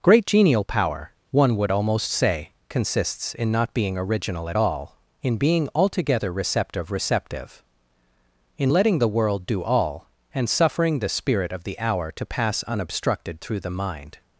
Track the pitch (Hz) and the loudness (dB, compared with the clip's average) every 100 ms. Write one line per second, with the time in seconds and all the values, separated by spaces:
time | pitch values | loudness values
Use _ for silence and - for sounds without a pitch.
0 | - 233 - 208 196 113 98 117 87 73 | 8 6 6 6 6 4 2 0 0 -2
1 | 71 _ _ 135 135 104 104 98 107 110 | -12 _ _ 2 4 2 2 0 0 0
2 | - - 113 80 76 _ _ 135 107 113 | -2 0 0 0 -8 _ _ -4 0 -2
3 | 90 - - - 113 113 117 - 101 92 | -2 -6 -10 -4 -2 0 0 0 -2 -2
4 | 92 107 - 87 82 90 107 73 69 _ | -2 -2 -2 -6 -2 0 0 0 -8 _
5 | _ _ 131 113 139 170 147 - 196 - | _ _ -4 0 2 0 0 0 0 0
6 | 147 117 95 90 98 117 98 95 85 95 | 0 0 0 -4 -2 -2 -2 -4 -4 -4
7 | - 110 _ 69 64 - _ _ _ _ | 0 -2 _ -10 -10 -20 _ _ _ _
8 | _ _ _ _ _ - 135 165 214 165 | _ _ _ _ _ -2 2 4 2 2
9 | 117 107 110 101 92 101 87 123 80 73 | 2 2 0 -2 -2 -4 0 0 0 -6
10 | - _ _ 139 120 - 165 - 165 147 | -16 _ _ -4 -2 2 2 2 0 0
11 | 101 - - 107 90 92 98 87 113 95 | -2 -4 0 0 -2 -6 -8 -4 -2 -2
12 | 80 - 120 - 113 101 - 110 87 - | -4 -8 -8 -2 -2 -2 -4 -6 -4 -4
13 | - 104 - 80 - 104 90 92 98 78 | -2 -2 -6 -12 -6 -6 -4 -4 -4 -6
14 | 78 - _ | -12 -20 _